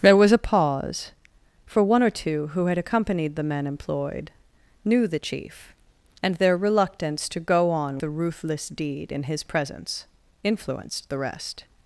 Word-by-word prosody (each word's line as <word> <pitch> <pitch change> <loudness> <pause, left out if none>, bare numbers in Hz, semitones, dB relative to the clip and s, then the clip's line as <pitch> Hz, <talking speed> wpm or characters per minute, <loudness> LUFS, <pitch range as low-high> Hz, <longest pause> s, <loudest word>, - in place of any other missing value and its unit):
There 195 0 +11
was 205 +1 +9
a 235 - +8
pause, 150 -12 0 0.6
for 215 - +4
one 235 +4 +6
or 235 - +6
two 150 -6 -3
who 180 -1 +1
had 180 0 +1
accompanied 180 -7 0
the 155 - -3
men 145 -1 -2
employed, 140 0 -5 0.5
knew 230 +1 +4
the 155 -6 -3
chief, - - -9 0.5
and 185 -1 +1
their 180 -1 +5
reluctance 195 -6 +1
to - - -5
go 175 0 +4
on 145 -4 -2
the 155 - -4
ruthless 155 -1 -4
deed 145 -3 -6
in 140 - -5
his 150 +2 -3
presence, 155 -4 -4 0.4
influenced 205 -10 -3
the 140 - -4
rest. 135 -2 -6
165 Hz, 160 wpm, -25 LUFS, 150-195 Hz, 0.6 s, There